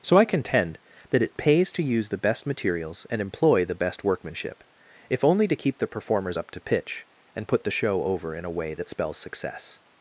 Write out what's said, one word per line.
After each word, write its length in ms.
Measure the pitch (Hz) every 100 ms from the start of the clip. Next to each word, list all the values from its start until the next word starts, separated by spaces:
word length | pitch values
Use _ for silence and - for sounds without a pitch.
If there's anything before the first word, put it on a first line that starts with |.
So 160 | - 180
I 80 |
contend 540 | 220 165 - 123 85 78 _ - -
that 100 | 127
it 160 | - -
pays 340 | 151 156 185
to 100 | -
use 260 | 147 117 107
the 80 | 98
best 280 | 101 113
materials 600 | 143 - 98 85 80 82 -
and 120 | 110
employ 440 | 98 - 160 107
the 100 | 87
best 280 | 90 87 -
workmanship, 600 | 98 92 80 80 - - - _ - - -
if 140 | 127
only 240 | 143 190 208
to 80 |
keep 220 | 156 139 -
the 100 | 110
performers 520 | 110 - 107 95 82
up 140 | -
to 80 | -
pitch 460 | - 98 - - - _ _
and 140 | - 107
put 160 | 123
the 60 | -
show 340 | - 110 95
over 320 | 76 92 80
in 100 | 80
a 60 | 87
way 240 | 85 80
that 140 | 78 -
spells 280 | - 80 76
success. 640 | - - 69 - - - _ _